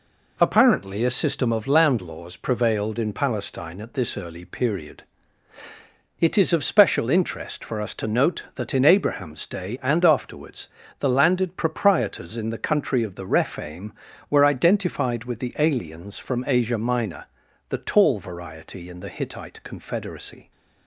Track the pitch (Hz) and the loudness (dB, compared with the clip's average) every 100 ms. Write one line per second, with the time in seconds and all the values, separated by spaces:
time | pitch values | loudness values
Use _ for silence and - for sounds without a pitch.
0 | _ _ _ _ 175 208 254 170 95 101 | _ _ _ _ 2 4 4 4 -2 -2
1 | 123 - 147 - 120 113 113 151 160 120 | 0 0 -2 0 0 0 2 4 4 2
2 | 87 80 85 - - 117 117 107 107 110 | -2 -10 -12 -8 -2 2 2 2 0 -2
3 | 110 104 139 110 - - 82 90 113 - | -4 0 -2 -2 -6 -10 -10 -10 -8 -2
4 | 117 - 87 82 90 - 123 95 73 73 | -2 -4 -8 -10 -14 -2 -2 -2 -8 -16
5 | - _ _ _ _ - - - - _ | -20 _ _ _ _ -20 -20 -20 -20 _
6 | _ _ 165 208 160 165 - - 196 - | _ _ 2 4 2 2 4 6 6 4
7 | 117 175 - 87 82 - - 107 104 - | 2 2 2 -4 -10 -12 -8 -6 -6 -6
8 | 110 113 151 - - - 120 135 139 196 | -2 2 2 0 -12 -8 -2 4 6 6
9 | 131 - 87 78 - 98 92 120 127 165 | 2 -4 -10 -12 -10 -8 -6 -4 0 4
10 | 170 135 - 71 76 - - _ - _ | 4 4 0 -14 -14 -14 -18 _ -20 _
11 | 139 127 160 180 185 - 151 - 202 170 | 0 4 4 2 -2 -2 -4 4 4 4
12 | 107 - 87 113 110 113 - 151 - 127 | 0 -4 -8 -4 -4 -4 -2 -2 0 0
13 | 110 92 95 151 151 - 76 82 104 - | 0 -4 0 0 0 -6 -8 -8 -10 -12
14 | - - - 143 143 135 165 202 180 - | -20 -20 0 4 4 4 4 4 0 0
15 | 127 120 120 117 123 - 160 131 82 82 | -2 -2 -4 -4 -4 0 2 2 -4 -8
16 | 98 - - 123 131 127 110 113 120 123 | -10 -12 -4 -4 2 0 2 -2 0 0
17 | 110 78 - _ _ _ _ 127 - 214 | -2 -6 -14 _ _ _ _ -8 2 4
18 | 180 107 90 87 85 80 - 95 87 90 | 4 2 -6 -8 -8 -10 -10 -10 -10 -8
19 | 95 - 131 110 95 - - 101 - 117 | -10 -6 -6 -6 -12 -14 -12 -12 -6 -6
20 | 101 82 - 80 - _ _ _ | -6 -10 -12 -16 -20 _ _ _